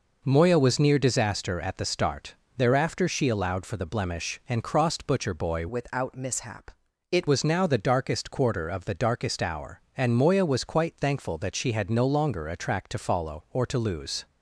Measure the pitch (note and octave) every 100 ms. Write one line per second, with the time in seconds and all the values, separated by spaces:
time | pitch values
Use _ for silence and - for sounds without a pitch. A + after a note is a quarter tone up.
0 | _ _ C3 C#3 F3+ E3+ C3 - D3 C#3+
1 | C3 B2+ G#2 G2 - F2 F2+ - G2+ -
2 | F2+ D2 - - _ - A#2+ C3+ D#3+ -
3 | F3+ - C#3+ G#2+ F2+ F#2 - F#2 F2+ A2+
4 | F#2 E2+ - - - A#2 - D3+ D#3+ -
5 | - C3+ - E2+ E2+ E2 E2+ A#2+ - B2+
6 | C3 C3 B2+ - A2+ G2 - _ _ _
7 | _ F3+ D3 C3+ D3+ E3+ F#3 B2 C#3 B2+
8 | - B2 - - B2 G2+ D#2+ F#2 G2 G2
9 | A#2 A#2+ - - F#2 D#2+ C#2 - _ -
10 | B2+ A#2 D3+ G3 F3+ C3 - D#3+ E3 _
11 | C#3 C#3+ - E2 G2 - C3+ A2 F#2+ A2+
12 | C3 D3 D3+ F#2+ D2+ F2 - G2+ - -
13 | - F#2 D#2+ D#2 _ C3 B2 C3 A2 D#2+
14 | C#2 - - _